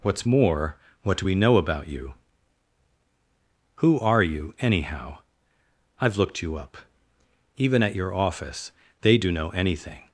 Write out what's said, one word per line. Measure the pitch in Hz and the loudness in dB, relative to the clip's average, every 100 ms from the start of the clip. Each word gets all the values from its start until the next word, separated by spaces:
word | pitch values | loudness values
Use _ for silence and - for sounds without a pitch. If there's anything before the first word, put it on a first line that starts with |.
"What's | 104 95 | -2 -2
more, | 120 131 107 76 78 - _ _ | 2 4 4 2 -4 -8 _ _
what | 101 92 | -4 -2
do | |
we | 95 | 0
know | 92 110 113 | 2 4 4
about | 82 76 78 | 2 -6 -6
you? | 69 67 - _ _ _ _ _ _ _ _ _ _ _ _ _ _ _ | -12 -12 -16 _ _ _ _ _ _ _ _ _ _ _ _ _ _ _
Who | - 160 147 | 0 2 2
are | 110 113 | 2 2
you, | 87 76 76 - | 2 -2 -10 -4
anyhow? | 123 92 73 71 62 76 _ _ _ _ _ _ _ _ | 0 0 -2 -10 -12 -16 _ _ _ _ _ _ _ _
I've | 123 101 | -2 2
looked | 95 - | -2 -2
you | 85 | -8
up. | 78 76 - - _ _ _ _ _ _ - | -8 -12 -20 -20 _ _ _ _ _ _ -4
Even | 131 127 | 0 2
at | 104 | 2
your | 95 92 | -2 -4
office | 95 95 - 71 - - _ _ _ | -2 -2 -2 -12 -12 -16 _ _ _
they | 110 117 | 4 4
do | 95 | 2
know | 82 80 | -2 -4
anything. | 90 92 78 - - _ | -2 -2 -2 -10 -20 _